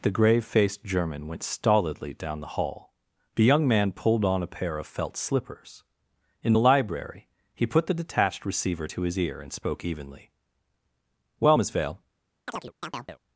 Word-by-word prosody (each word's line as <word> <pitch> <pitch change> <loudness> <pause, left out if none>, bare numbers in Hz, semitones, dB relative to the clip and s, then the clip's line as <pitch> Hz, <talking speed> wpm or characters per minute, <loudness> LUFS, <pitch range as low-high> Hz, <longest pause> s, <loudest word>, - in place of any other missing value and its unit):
The 100 - +1
grave 110 +3 +5
faced 105 -2 +2
German 85 -7 -3
went 80 +1 -8
stolidly 100 -8 +1
down 75 -1 -7
the 75 - -11
hall; - - -5 0.4
the 110 - +4
young 140 +5 +6
man 105 -5 +3
pulled 110 +1 +1
on 95 -1 +1
a 85 - -8
pair 85 -4 -3
of - - -9
felt - - -6
slippers; - - -4 0.6
in 115 - +3
the 110 - +6
library 130 -1 +2 0.3
he 120 - -1
put 160 +7 +2
the 170 -3 -1
detached 100 - 0
receiver 90 -4 -2
to 90 - -6
his 90 +1 -2
ear 90 -2 -2
and - - -11
spoke - - -5
evenly: 70 -4 -9 1.1
"Well, - - +7
Miss - - +3
Vale?" - - -3
100 Hz, 160 wpm, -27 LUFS, 85-115 Hz, 1.1 s, Well